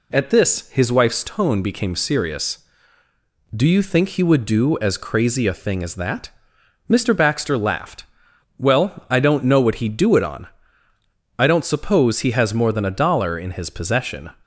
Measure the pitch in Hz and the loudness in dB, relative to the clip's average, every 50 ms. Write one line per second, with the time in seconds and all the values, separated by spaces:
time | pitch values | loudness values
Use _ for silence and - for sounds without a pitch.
0 | _ _ 123 135 139 - 226 233 190 - - - - - - 135 127 113 120 127 | _ _ -2 -2 0 2 2 2 4 2 0 -6 -8 -6 0 0 0 2 4 2
1 | 123 117 - - - - - - 202 160 113 101 92 101 - - - 92 90 - | 2 2 0 -4 -10 -8 -4 -2 0 0 0 0 -2 -4 -6 -4 -6 -4 -4 -6
2 | - - 147 131 92 82 73 69 - - - - _ _ _ _ _ _ _ _ | -4 -2 -2 -2 -2 -4 -6 -6 -8 -8 -8 -12 _ _ _ _ _ _ _ _
3 | _ _ _ _ _ _ _ _ _ _ - 107 127 160 180 202 196 - - 165 | _ _ _ _ _ _ _ _ _ _ -2 0 2 4 4 2 0 2 2 0
4 | 185 - - - 180 165 160 135 110 107 110 107 120 147 160 - 110 101 92 - | 0 0 0 -2 2 4 4 2 2 0 0 2 2 2 0 0 -2 -2 -4 -4
5 | - - - 110 117 120 - 131 120 98 92 - - 107 98 92 87 85 - 92 | -8 -4 0 0 0 0 0 0 -2 -2 -2 -4 -6 -4 -4 -4 -4 -6 -6 -6
6 | 87 95 139 254 - - _ _ _ _ _ _ _ _ _ _ _ - 214 247 | -6 -6 -6 -8 -10 -16 _ _ _ _ _ _ _ _ _ _ _ 0 0 2
7 | - - 214 170 160 151 147 - - - 143 117 104 104 90 - - - - - | 2 2 2 2 2 0 0 -2 -4 -2 -2 0 0 -2 -2 -4 -8 -14 -18 -20
8 | - _ _ _ _ _ _ _ _ _ _ - 120 135 131 139 180 196 - - | -20 _ _ _ _ _ _ _ _ _ _ -2 2 4 4 4 2 0 -4 -14
9 | - _ 127 131 135 147 151 135 - 127 139 135 127 113 107 - 120 110 107 110 | -6 _ 0 2 4 4 2 2 2 4 4 4 4 2 0 0 -4 -6 0 0
10 | 175 233 202 117 92 78 71 - - - _ _ _ _ _ _ _ _ _ _ | 2 4 4 2 2 0 -8 -12 -16 -18 _ _ _ _ _ _ _ _ _ _
11 | _ _ _ _ _ _ _ - 127 143 165 170 143 - 151 143 - - 208 175 | _ _ _ _ _ _ _ 0 2 2 2 2 0 -2 -4 -4 -2 0 2 4
12 | 131 117 107 - - 131 110 131 117 101 104 117 117 113 107 110 101 95 95 - | 4 2 0 0 -2 -2 0 0 0 0 0 0 0 0 0 -2 -4 -4 -2 -2
13 | 143 175 175 127 98 85 85 82 87 90 90 - 85 - - - 98 90 110 127 | 0 0 0 0 -2 -2 -4 -6 -8 -8 -8 -8 -10 -10 -8 -10 -6 -2 -2 -4
14 | - - - 71 73 82 - _ _ | -4 -6 -12 -12 -14 -16 -18 _ _